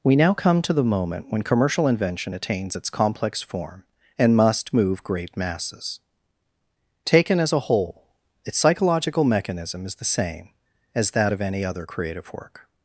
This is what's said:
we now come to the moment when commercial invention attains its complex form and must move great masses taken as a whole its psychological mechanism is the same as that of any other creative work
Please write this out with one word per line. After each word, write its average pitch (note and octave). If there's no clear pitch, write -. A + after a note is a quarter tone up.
we C3+
now D#3+
come F3
to F3+
the D3
moment F2+
when A2
commercial C#3
invention G2
attains F#2+
its -
complex G#2+
form F2+
and A#2
must A2
move G2
great F2+
masses -
taken E3+
as D#3+
a D3+
whole F#2+
its -
psychological E3
mechanism F#2
is F#2
the -
same E2+
as A2
that G#2+
of G2
any G2
other F2+
creative E2+
work -